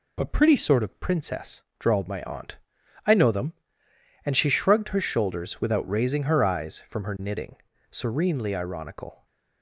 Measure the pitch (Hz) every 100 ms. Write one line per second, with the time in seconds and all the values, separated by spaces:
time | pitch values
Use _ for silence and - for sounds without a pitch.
0 | _ - 90 - 311 294 - 131 110 _
1 | - 180 - - - - _ _ 117 104
2 | 90 98 64 69 - - _ _ _ -
3 | - 220 127 98 135 - _ _ _ _
4 | _ _ - 131 147 - - 220 208 202
5 | - - 101 90 87 - 110 104 - 104
6 | 127 147 139 156 101 87 80 - - 110
7 | 98 98 98 98 64 - _ _ _ -
8 | 117 123 180 143 107 95 90 87 78 -
9 | - - _ _ _ _